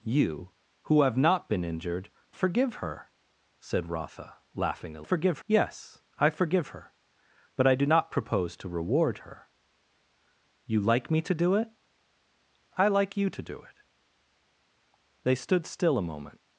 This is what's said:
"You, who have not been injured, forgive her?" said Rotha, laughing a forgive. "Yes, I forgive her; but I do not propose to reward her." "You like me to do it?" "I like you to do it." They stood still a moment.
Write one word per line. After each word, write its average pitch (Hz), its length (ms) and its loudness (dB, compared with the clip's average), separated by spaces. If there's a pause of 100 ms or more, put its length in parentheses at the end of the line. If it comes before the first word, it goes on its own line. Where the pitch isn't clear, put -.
"You, 95 500 -2 (300)
who 151 200 4
have 127 120 2
not 160 320 2
been 90 160 0
injured, 85 460 -4 (260)
forgive 214 400 0
her?" - 360 -8 (480)
said 85 300 -4
Rotha, 82 480 -8 (180)
laughing 82 400 -4
a 76 80 -14
forgive. 165 440 -2
"Yes, - 560 -2 (160)
I 147 120 4
forgive 160 380 -2
her; - 260 -16 (600)
but 127 100 4
I 131 80 6
do 135 120 2
not 156 240 2
propose 101 480 -2
to 95 100 -10
reward 101 500 0
her." - 320 -18 (1160)
"You 110 140 2
like 117 300 2
me 160 120 2
to 170 120 -2
do 175 200 2
it?" 226 160 0 (1040)
"I 196 120 2
like 196 280 0
you 196 140 0
to - 120 -10
do 76 200 -10
it." - 140 -20 (1500)
They 131 120 2
stood 170 320 -2
still 156 320 0
a 98 40 0
moment. 76 380 -10 (180)